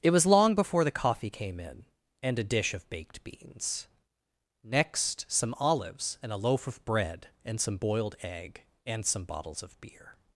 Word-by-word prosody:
It 165 - +6
was 175 0 +7
long 205 +3 +8
before 175 -4 +3
the 145 - +1
coffee 115 -4 -1
came 100 -4 -9
in, 85 -1 -14 0.4
and 130 -2 -1
a - - 0
dish 105 -2 +1
of 90 -4 -11
baked 80 -1 -12
beans. - - -6 0.8
Next, - - +1
some 120 0 +2
olives 145 -2 0
and 120 - -8
a 105 - -4
loaf 125 +7 +1
of 130 0 -10
bread, 100 -5 -2 0.2
and 110 -1 -3
some 110 -3 -1
boiled 105 +1 -2
egg, 90 +1 -11 0.2
and 110 -2 -5
some 95 - +1
bottles - - -8
of - - -18
beer. - - -20
115 Hz, 180 wpm, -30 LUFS, 100-135 Hz, 0.8 s, long